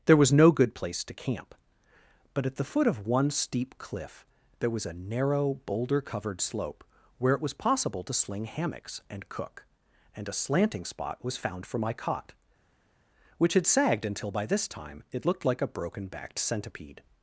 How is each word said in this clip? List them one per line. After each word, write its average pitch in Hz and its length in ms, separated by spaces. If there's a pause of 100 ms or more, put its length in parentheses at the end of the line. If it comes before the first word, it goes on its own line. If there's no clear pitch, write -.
There 160 120
was 143 160
no 156 180
good 131 220
place - 300
to - 100
camp. - 400 (800)
But 131 120
at 131 100
the - 80
foot 294 240
of 107 200
one 131 220
steep - 480
cliff - 480 (340)
there 120 100
was 113 160
a 87 80
narrow, 135 640 (100)
boulder 123 360
covered 104 400
slope 87 420 (340)
where 127 180
it - 60
was 147 120
possible 131 500
to 120 100
sling 104 320
hammocks - 560 (100)
and 98 180
cook; - 380 (480)
and 104 120
a 98 60
slanting 113 520
spot - 380
was 127 140
found 92 300
for - 100
my 113 160
cot, - 400 (1040)
which 170 160
had 175 140
sagged 196 380
until 101 280
by 104 120
this 185 220
time - 460
it 123 120
looked 180 200
like 123 160
a 135 60
broken 95 420
backed - 300
centipede. - 640 (200)